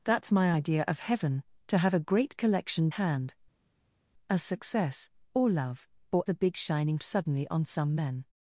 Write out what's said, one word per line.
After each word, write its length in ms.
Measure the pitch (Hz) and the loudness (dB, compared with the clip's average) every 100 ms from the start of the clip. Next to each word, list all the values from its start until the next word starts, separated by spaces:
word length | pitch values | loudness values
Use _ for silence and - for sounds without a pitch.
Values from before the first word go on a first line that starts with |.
That's 280 | - 226 - | 2 0 2
my 200 | 196 185 | 4 4
idea 360 | 160 147 156 - | 2 2 0 0
of 140 | 160 | -4
heaven 420 | - 240 147 135 - - - | -2 -2 0 -2 -6 -20 -2
to 100 | 190 | 2
have 160 | 185 | 2
a 60 | 180 | 2
great 380 | 151 202 269 - | 2 0 0 -2
collection 520 | 233 190 - - 160 | 0 0 -2 0 0
hand, 440 | 160 185 139 131 _ - _ _ _ _ _ _ _ - | 0 -2 -2 -4 _ -20 _ _ _ _ _ _ _ -4
as 140 | 190 | -2
success, 640 | - 180 - 226 156 - - - - | 0 -2 -2 0 0 -2 -8 -14 -6
or 160 | 262 247 | 0 2
love, 380 | 170 127 127 - _ _ | 2 -2 -6 -14 _ _
or 140 | 180 | -2
the 100 | - | 0
big 200 | 175 185 | 0 0
shining 440 | - - 151 151 156 | -2 -2 0 0 0
suddenly 460 | - 202 156 139 143 | 0 -2 0 -2 -2
on 160 | 165 156 | -2 -2
some 300 | - 147 156 | 0 0 0
men. 300 | 147 131 - _ | -2 -6 -12 _